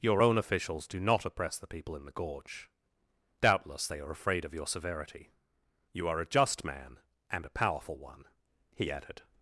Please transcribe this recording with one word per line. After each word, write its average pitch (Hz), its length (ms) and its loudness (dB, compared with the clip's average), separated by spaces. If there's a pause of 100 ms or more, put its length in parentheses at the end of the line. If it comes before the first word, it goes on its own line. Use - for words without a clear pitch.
Your 107 220 6
own 117 160 8
officials 85 500 0
do 95 120 -6
not 104 260 4
oppress 90 340 -4
the - 80 -14
people 80 280 -10
in 71 100 -12
the 71 80 -16
gorge. - 580 -10 (680)
Doubtless 95 460 2
they 73 140 -6
are 71 120 -8
afraid 87 340 0
of 76 80 -8
your 76 140 -4
severity. - 640 -6 (600)
You 85 160 -2
are 82 120 0
a 85 80 -4
just - 360 4
man 67 360 -8 (320)
and 90 140 -4
a - 40 -16
powerful 80 480 -2
one," 67 280 -18 (500)
he 71 160 -2
added. - 320 -10 (180)